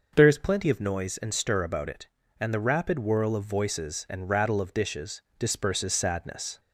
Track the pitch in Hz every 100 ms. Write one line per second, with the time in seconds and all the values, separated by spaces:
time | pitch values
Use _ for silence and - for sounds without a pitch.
0 | _ - 151 147 - 202 170 117 101 95
1 | 92 - 110 - - 98 85 82 71 -
2 | - _ _ _ 113 110 117 151 175 156
3 | 107 110 110 110 101 101 104 - 78 78
4 | - 92 92 101 107 104 95 - 101 -
5 | 76 - _ _ 117 - 101 92 95 -
6 | 95 87 - - - - _